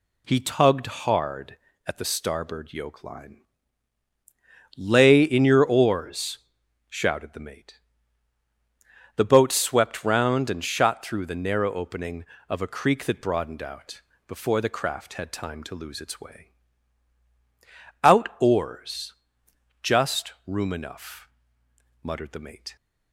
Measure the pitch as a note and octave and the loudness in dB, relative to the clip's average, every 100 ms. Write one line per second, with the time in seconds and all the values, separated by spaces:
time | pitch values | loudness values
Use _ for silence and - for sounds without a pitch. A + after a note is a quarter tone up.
0 | _ _ - B2+ B2+ - C#3+ C#3 A#2+ - | _ _ -2 -2 -2 4 4 4 -4 -8
1 | - G2+ C#2+ C2+ C2+ - _ _ - - | -2 -2 -2 -8 -14 -20 _ _ -14 -8
2 | - - - E2 D#2 D#2+ D2+ D#2 D2 - | -8 -6 -4 -6 -6 -12 -12 -12 -12 -14
3 | - C#2 C#2+ D2 _ _ _ _ _ _ | -16 -16 -18 -20 _ _ _ _ _ _
4 | _ _ _ _ _ - _ - F#2+ A#2+ | _ _ _ _ _ -20 _ -12 2 6
5 | C3+ C#3+ D#3 B2 C3+ C3+ C#3+ B2 A#2+ F#2 | 8 8 6 4 6 6 6 4 4 2
6 | D2 - - - _ _ _ _ _ - | -4 -10 -10 -12 _ _ _ _ _ -4
7 | G2 D2 D2 D2+ D2+ C#2 - _ _ _ | -2 -2 -10 -16 -18 -18 -20 _ _ _
8 | _ _ _ _ _ _ _ _ _ _ | _ _ _ _ _ _ _ _ _ _
9 | - - G#2+ C3+ C3 - - B2 A2 - | -12 -2 6 8 6 0 2 2 2 -2
10 | A2 A2+ B2 B2+ B2 F2 - - A#2 - | 0 2 2 0 -2 -6 -6 0 0 0
11 | - G#2+ F2 F2 F#2 G#2 G2+ F#2 F2 F2+ | -8 -8 -6 -6 -4 -2 -2 -4 -8 -8
12 | F2 E2+ E2 - _ F#2 F#2+ - C#3 C3+ | -10 -10 -16 -20 _ -8 -8 -4 -2 -2
13 | - G2 G2 E2+ D#2+ D#2 D2 C2+ - - | -4 -6 -4 -4 -4 -10 -14 -14 -18 -20
14 | _ _ _ - - A2 A2 - F2 C#2+ | _ _ _ -8 -2 -2 -2 -6 -6 -8
15 | - - E2 - E2+ D#2 D2+ F2+ D#2 C#2+ | -12 -12 -12 -12 -12 -12 -14 -14 -12 -14
16 | D#2 - - - _ _ _ _ _ _ | -14 -16 -16 -20 _ _ _ _ _ _
17 | _ _ _ _ _ _ _ - - _ | _ _ _ _ _ _ _ -20 -20 _
18 | C#3+ G3+ - - B2 A2+ C#2 B1+ - - | 6 6 2 0 4 4 0 -12 -14 -14
19 | - _ _ _ _ _ _ _ - A#2+ | -14 _ _ _ _ _ _ _ 0 2
20 | C#3 - - - - G2 G2 F2 D2+ - | 2 -4 -10 -18 -8 -4 -4 -4 -10 -14
21 | - - - _ _ _ _ _ _ _ | -20 -20 -20 _ _ _ _ _ _ _
22 | E2 D#2+ D#2 D#2 D2+ D2+ - - _ _ | -10 -10 -10 -14 -16 -18 -20 -20 _ _
23 | _ | _